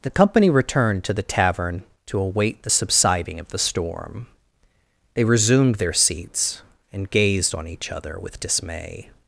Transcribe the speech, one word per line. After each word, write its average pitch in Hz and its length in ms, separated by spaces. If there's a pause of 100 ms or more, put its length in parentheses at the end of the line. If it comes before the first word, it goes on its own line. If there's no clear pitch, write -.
The 131 80
company 202 380
returned 123 540
to 104 100
the 101 80
tavern 90 640 (240)
to - 120
await 98 440
the - 80
subsiding 87 720
of 82 100
the - 100
storm. 85 680 (880)
They 120 120
resumed 117 500
their 90 180
seats - 680 (320)
and 98 160
gazed 101 440
on 82 140
each 82 240
other 82 280
with 92 200
dismay. 82 680 (180)